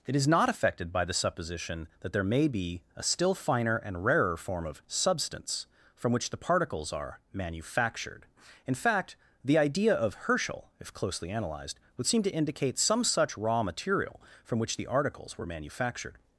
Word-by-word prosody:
It 130 - -1
is 140 0 +4
not 165 +11 +7
affected 95 - 0
by 90 0 +1
the 90 - -4
supposition 85 -1 -2
that - - -8
there 100 -2 +1
may 125 +11 +4
be 90 - -5
a - - -11
still 185 +2 +3
finer 115 -9 +1
and 95 -5 -8
rarer - - +4
form 85 0 -6
of 75 -3 -9
Substance, - - 0 0.3
from 125 - -1
which 120 -1 0
the - - -7
Particles 170 - 0
are - - -7
"manufactured", 85 -4 -3 0.4
in 130 - 0
fact, 190 - +1 0.3
the 145 +5 +5
idea 155 +9 +4
of 110 -4 0
Herschel, - - 0
if - - -13
closely 85 - -4
analyzed, 80 -11 -6 0.2
would 125 - -4
seem 230 -1 +5
to 195 -2 0
indicate 150 -4 -1
some 225 +2 +5
such 160 -8 +4
"raw 115 +3 +1
material" 90 -6 -2 0.2
from 120 - -2
which 115 -2 -1
the - - -5
articles - - -1
were - - -7
manufactured. 85 +10 -6
115 Hz, 175 wpm, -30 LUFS, -, 0.4 s, not